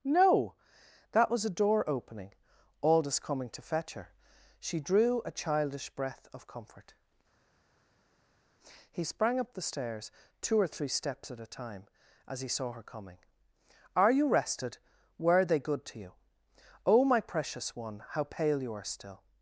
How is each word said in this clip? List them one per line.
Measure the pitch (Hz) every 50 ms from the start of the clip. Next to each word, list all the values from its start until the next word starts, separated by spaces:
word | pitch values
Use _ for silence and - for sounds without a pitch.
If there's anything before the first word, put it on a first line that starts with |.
| _
No! | 269 294 349 381 381 294 160 117 98 - _ _ _ _ - - - - _ _ _
that | - 214 240 -
was | 233 220 202
a | 220
door | 170 - 208 208 220 214 -
opening | - 143 123 - - 117 107 92 98 - _ _ _ _ _ _ _ _ _
Aldous | - 156 160 165 147 143 - -
coming | - - 143 135 127 117
to | - -
fetch | - - 160 160 165 - -
her. | 107 90 - _ _ _ _ _ - - _ _ _
She | - - - 160
drew | 143 - 185 208 226 240 247 240 -
a | 160
childish | - - - 165 151 151 151 143 135 139 - -
breath | _ - 135 135 127 - - - -
of | 131 -
comfort. | - - 123 107 - - 117 - - - _ _ _ _ _ _ _ _ _ _ _ _ _ _ _ _ _ _ _ _ _ _ _ _ _ _ _ _ _ _ _ _ _ _ - - - - _
He | _ - 175
sprang | - - _ 214 233 247 254
up | 247 - _
the | 190
stairs, | - - - 147 127 117 113 107 - - _ - - _ _ _
two | - - 220 220
or | 196
three | 160 - - 151
steps | 131 - - - 147 127 _ - -
at | 127 113
a | 113
time, | - - - 123 117 107 95 98 _ _ _ _ _ _ _ _
as | - 131 123
he | 135
saw | 123 - - 135 120 117
her | 117 113
coming. | - - 113 101 95 90 _ _ _ _ _ _ _ _ _ _ _ - _ _ _ _
"Are | 180 190 226
you | 262 277 302
rested | 285 214 147 131 - - - 131 120 - _ _ _ _ _ _ _ _
were | - 160 165 175 185 190
they | 165 170
good | 147 127 - 147 131 _
to | - - 113
you? | 98 90 - _ _ _ _ _ _ _ _ _ - - - - _
Oh! | - 208 240 269
my | 269 254 226
precious | - - - 165 143 - - 127 - - -
one! | 123 113 110 104 104 - -
how | - 156 147
pale | - - - 160 151 147 139
you | 131 120 107
are | 104 -
still! | - - - - 101 95 - _ _ _ _